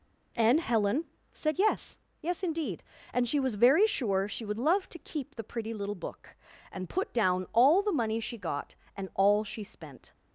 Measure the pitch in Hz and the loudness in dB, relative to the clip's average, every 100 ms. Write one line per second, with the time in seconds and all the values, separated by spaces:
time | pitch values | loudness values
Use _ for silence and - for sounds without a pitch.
0 | _ _ _ - 220 294 285 226 202 254 | _ _ _ 0 4 4 2 0 2 0
1 | - _ _ - 311 311 415 208 - - | -4 _ _ -2 -2 2 2 2 -4 -6
2 | _ _ 320 349 349 320 285 175 _ - | _ _ -4 -2 -2 -2 -4 -4 _ -20
3 | - - 247 294 262 208 240 311 427 - | -6 -2 0 0 0 4 4 6 2 2
4 | 226 190 202 - 208 208 277 392 - - | 0 0 0 -6 -6 -2 2 0 -2 -14
5 | - 311 262 - 208 233 220 220 202 196 | -6 -6 -6 -10 -8 -6 -6 -4 -4 -4
6 | 156 98 - - - - - 190 185 - | -6 -8 -20 -20 -20 -20 -12 -8 -4 -4
7 | - 240 190 185 185 226 262 359 403 302 | -2 0 2 0 0 4 6 4 2 0
8 | 220 220 220 226 175 143 - - _ - | 0 -2 -4 -6 -4 -4 -6 -18 _ -8
9 | 190 - 196 208 214 - 202 - 151 135 | -6 2 4 4 0 -8 -8 -8 -10 -12
10 | - _ _ | -18 _ _